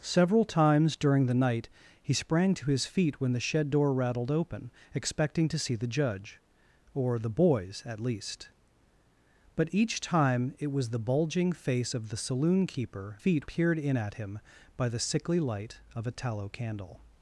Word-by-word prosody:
Several 195 +5 +5
times 155 -4 +5
during 140 -3 +4
the 125 - +1
night 120 -3 +1 0.3
he 145 - -3
sprang 165 +8 +3
to 145 -1 -3
his 130 -3 +1
feet 155 -8 0
when 130 -2 +1
the 120 - -1
shed 150 +5 0
door 145 -1 +3
rattled 125 0 -1
open, 150 -5 -3 0.2
expecting 155 +3 0
to 160 - -2
see 130 -3 -1
the 120 - -4
Judge, 120 -5 -3 0.5
or 125 -3 0
the 115 +1 -4
boys 110 - +2
at 115 -2 -9
least. 115 -3 -6 1.1
But 160 0 0
each 225 +4 +2
time 135 -5 +2
it 145 0 -4
was 135 -4 -1
the 115 -2 -4
bulging 160 +7 +1
face 135 -8 -2
of 110 -4 -6
the 115 - -7
saloon 165 - +2
keeper 105 - -8
feet 150 - 0
peered 170 -1 +1
in 140 -3 0
at 105 -4 -4
him 105 -1 -10 0.4
by 125 -2 0
the 120 0 -4
sickly 170 +6 0
light 115 -7 -4 0.2
of 115 -1 -7
a 125 - -4
tallow 110 -6 -6
candle. 105 -4 -9
130 Hz, 180 wpm, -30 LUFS, 120-155 Hz, 1.1 s, Several